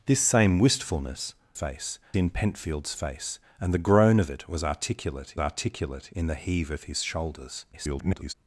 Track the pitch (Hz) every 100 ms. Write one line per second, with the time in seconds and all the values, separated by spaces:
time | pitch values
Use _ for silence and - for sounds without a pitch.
0 | - 135 - 120 101 90 131 - - 80
1 | 65 64 - - _ - 73 64 - -
2 | _ 98 90 - 107 - 87 76 71 -
3 | 76 67 - - _ _ 90 87 85 101
4 | 110 110 76 69 - 82 78 73 - -
5 | 85 67 65 - 73 - - - 69 67
6 | - - 82 76 - 90 76 73 - 76
7 | - 82 80 73 65 - - - 76 69
8 | 90 92 - -